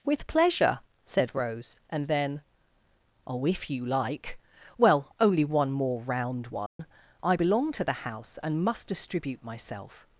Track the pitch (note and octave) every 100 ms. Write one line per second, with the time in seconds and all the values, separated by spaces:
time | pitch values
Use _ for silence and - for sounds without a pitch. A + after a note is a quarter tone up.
0 | - D4 - D#4 F4 - C3+ B2 _ _
1 | - - B2+ C3+ A#2+ A2+ - - _ D3+
2 | C#3+ D3 C#3+ D3 _ _ _ _ _ _
3 | _ _ - B2+ C#3 F#3 - C3 B2 C3
4 | A#2 D3 - - _ _ - - A#3 D3
5 | C#3 _ G#3+ F3 D3 D3+ C3+ C#3 C3+ A#2+
6 | B2 B2+ B2 B2 A#2 A2 G2+ - D#3 _
7 | _ _ E3+ F3+ E3+ G#3+ D4+ C#4+ D#3 B2+
8 | - A2 A2+ - D#3 D#3 G3 A3+ - F3+
9 | - F3 C#3+ A#2+ A#2 A2+ - G#2 G2 -
10 | _